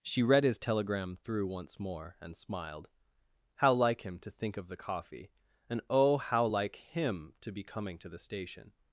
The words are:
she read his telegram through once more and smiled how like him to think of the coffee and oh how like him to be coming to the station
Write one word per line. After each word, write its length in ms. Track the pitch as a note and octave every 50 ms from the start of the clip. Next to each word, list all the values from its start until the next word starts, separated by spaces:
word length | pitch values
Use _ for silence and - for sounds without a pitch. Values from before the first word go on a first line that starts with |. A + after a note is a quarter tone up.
she 220 | _ - - C3 A#2+
read 200 | A#2 C3+ C#3 C#3+
his 140 | C3+ A2+
telegram 580 | - - B2+ A2 A2 G#2 G2+ G2+ G2 F#2+ F#2 F#2
through 300 | - _ - A2+ G#2 G2
once 340 | F#2 F#2 F2+ F2 - - -
more 360 | G2+ F#2+ F2+ D#2 D#2 E2 - _
and 160 | E2 E2+ F2
smiled 540 | - - - G2 F2+ E2 D#2 D2+ D2+ - - _ _ _ _ _ _ _ _ _ _ _ _ _
how 160 | - D3 C3+
like 320 | B2+ B2 A#2+ A#2 A#2+ - -
him 140 | G2+ F2+ F2
to 120 | - G#2
think 260 | - _ A2+ G#2+ G2
of 100 | G#2 F2+
the 100 | F2 F#2
coffee 540 | - - - F#2+ F2 E2+ - - A#1+ - - _ _ _ _ _ _ _ _
and 120 | A#2+ A#2 - _
oh 260 | C3 C3+ C3+ C#3+ C#3+
how 300 | C#3 - - A#2+ A#2 A#2+
like 320 | A2 G#2+ G2+ G#2 G#2 -
him 580 | - - - - E3 E3 B2+ G2+ E2+ D2+ D2+ - _
to 100 | - A#2
be 140 | G2 G2+ G2
coming 340 | - - A2 G#2 G2 F2 D#2+
to 100 | - F2
the 100 | E2+ E2+
station 520 | - - G#2+ G2 F#2 - - - - - _ _ _ _